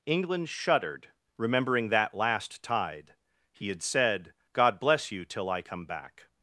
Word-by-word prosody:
England 175 +1 0
shuddered, 130 - 0 0.3
remembering 125 0 +2
that 110 0 +4
last 110 -1 -1
tide 75 0 -3 0.4
he 100 - -8
had 90 -5 -6
said, - - +2 0.2
"God 120 -1 +5
bless 150 0 +3
you 95 -4 -7
till 95 - -6
I 90 -1 -1
come 90 0 -10
back." - - -11
115 Hz, 150 wpm, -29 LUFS, 95-130 Hz, 0.4 s, God